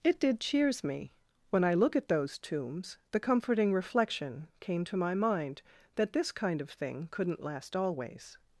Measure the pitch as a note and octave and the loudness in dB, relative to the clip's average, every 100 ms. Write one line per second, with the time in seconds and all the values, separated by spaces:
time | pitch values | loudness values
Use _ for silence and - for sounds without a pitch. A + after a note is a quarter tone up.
0 | D#4+ F4 C4+ A3+ - C#4+ C#4+ B3 C#3+ C#3 | 2 4 2 2 0 2 2 0 -4 -6
1 | C3 _ _ _ _ F#3+ F3+ F3 A3+ C#4+ | -10 _ _ _ _ 4 4 6 4 4
2 | - D#3+ C#3 - - D3+ B2 D#3+ F#3 - | 2 2 2 -6 -6 -4 -4 -8 -10 -16
3 | _ G#3+ B3+ B3 - A3 G#3 F#3+ F3+ A#3+ | _ -2 2 2 2 2 4 2 2 0
4 | A3 - C#3+ B2 D#3+ _ - F3 F3 F#3+ | 0 -2 -6 -8 -12 _ -4 -2 -2 -2
5 | F3 F#3 A3+ F#3+ C#3+ C#3 _ - _ - | 0 0 0 0 -2 -8 _ -20 _ -2
6 | G#3+ D4 E4+ - G3 D#3 C#3+ - C3+ B2+ | 0 0 -2 -2 -2 -2 -4 -6 -6 -6
7 | E3 - F3+ E3 D3 C#3+ - F#3 F#3+ D3+ | -8 -2 -2 -2 -4 -6 -4 -2 -2 -2
8 | B2 - - - _ _ | -6 -10 -20 -20 _ _